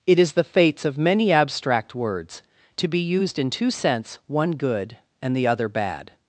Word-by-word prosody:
It 180 -1 +7
is 175 -4 +5
the 170 - +3
fates 165 -3 +3
of 150 -3 -2
many 185 +6 +3
abstract 135 -7 +2
words 100 -9 -6 0.4
to 180 - 0
be 175 +1 -1
used 180 +1 -1
in 135 -3 -1
two 240 - -1
sense, 115 - -2
one 155 +4 0
good 120 - -4 0.2
and 130 0 -2
the 130 -1 +1
other 120 -1 0
bad. 105 -2 -5
145 Hz, 190 wpm, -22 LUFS, 120-175 Hz, 0.4 s, It